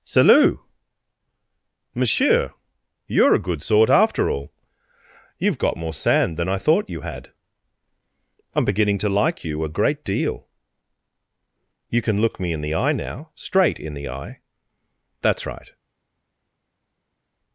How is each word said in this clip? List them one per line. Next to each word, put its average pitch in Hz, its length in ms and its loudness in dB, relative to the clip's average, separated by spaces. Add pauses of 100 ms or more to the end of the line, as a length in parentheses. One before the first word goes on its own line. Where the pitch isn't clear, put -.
"Salut! 202 560 4 (1300)
Monsieur! 120 580 0 (560)
You're 214 280 2
a 90 140 -4
good 80 120 -2
sort 110 280 2
after 135 400 2
all! 69 220 -4 (880)
You've 175 220 -2
got - 180 0
more 82 160 -4
sand 117 440 0
than 85 120 -2
I 98 80 -2
thought 175 320 0
you 80 120 -6
had. 71 300 -8 (1200)
I'm 131 100 0
beginning 104 340 0
to 104 100 -2
like 107 340 -2
you 76 200 -4
a 76 60 -4
great 117 380 -2
deal. 104 420 -4 (1400)
You 123 120 0
can 104 200 0
look 110 180 0
me 87 140 -2
in 78 80 -2
the 76 140 -2
eye 127 180 0
now, 87 420 -6
straight - 440 0
in 78 140 -6
the 71 160 -6
eye. 71 300 -8 (840)
That's 104 240 0
right. - 260 -8 (1800)